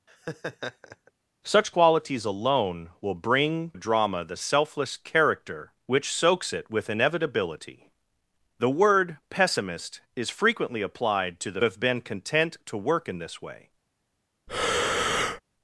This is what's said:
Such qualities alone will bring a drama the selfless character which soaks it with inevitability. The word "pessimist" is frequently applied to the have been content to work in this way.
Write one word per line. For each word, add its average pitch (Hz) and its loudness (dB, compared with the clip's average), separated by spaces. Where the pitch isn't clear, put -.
Such - 4
qualities 160 4
alone 101 0
will 101 -2
bring 147 0
a - -20
drama 101 0
the 87 -8
selfless 143 -2
character 104 0
which 135 0
soaks 180 2
it 85 -8
with 107 -2
inevitability. 117 -2
The 123 2
word 185 2
"pessimist" 101 -2
is 117 -4
frequently 175 -2
applied 95 -2
to 107 -6
the 92 -2
have 110 0
been 123 0
content 156 -2
to - -10
work 143 -2
in 92 -8
this 82 -12
way. 58 -16